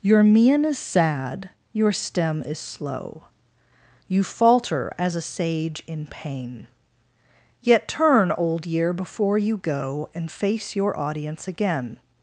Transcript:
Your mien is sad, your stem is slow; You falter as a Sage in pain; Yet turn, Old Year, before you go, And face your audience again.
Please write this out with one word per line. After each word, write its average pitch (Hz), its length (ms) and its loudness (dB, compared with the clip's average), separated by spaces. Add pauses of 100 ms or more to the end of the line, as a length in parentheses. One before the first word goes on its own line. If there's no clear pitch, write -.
Your 214 200 6
mien 233 420 6
is 311 140 -4
sad, 156 720 -2 (220)
your 214 180 2
stem 160 500 -2
is 156 160 -6
slow; - 720 -10 (800)
You 190 160 2
falter 226 720 2
as 180 180 -2
a 170 60 -2
Sage 160 640 -4
in 156 200 -6
pain; 127 640 -10 (920)
Yet 233 260 4
turn, 254 460 4
Old 165 340 -2
Year, 165 280 0
before 196 440 -2
you 214 200 0
go, 139 560 -4
And 165 180 -6
face - 460 -4
your 196 200 0
audience 151 520 -6
again. 156 480 -2 (260)